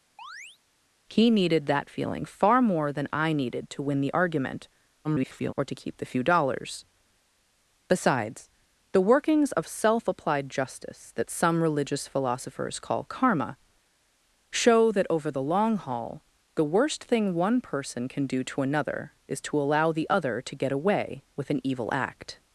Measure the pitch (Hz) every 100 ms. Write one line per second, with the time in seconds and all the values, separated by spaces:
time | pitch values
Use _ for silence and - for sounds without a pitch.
0 | _ - 1077 1077 1077 - _ _ _ _
1 | _ - 233 220 175 160 143 143 - -
2 | 131 78 139 - 196 247 240 170 147 147
3 | 135 147 160 151 120 131 - - 139 139
4 | 139 165 180 156 131 - - _ _ _
5 | 151 151 131 - 127 - 139 - - -
6 | - 127 127 175 135 - - - - _
7 | _ _ _ _ _ _ _ _ _ 185
8 | 185 131 110 - - _ _ _ _ 196
9 | 185 269 - 302 285 - - - 220 226
10 | - 185 - 143 139 - 131 - - -
11 | - - - - 170 165 165 147 139 143
12 | - 143 131 127 - - 123 - - 117
13 | 135 - 254 170 113 - _ _ _ _
14 | _ _ _ _ _ - 247 226 226 202
15 | 175 165 151 139 135 185 220 208 - 120
16 | 113 - _ _ _ - 147 185 302 -
17 | - 233 208 170 185 247 - 139 139 -
18 | 127 - 135 131 127 - 135 147 - -
19 | - _ - - - 147 143 151 160 160
20 | - 196 143 113 - 143 135 139 175 175
21 | 107 139 _ - 139 147 135 127 110 135
22 | 117 - - - _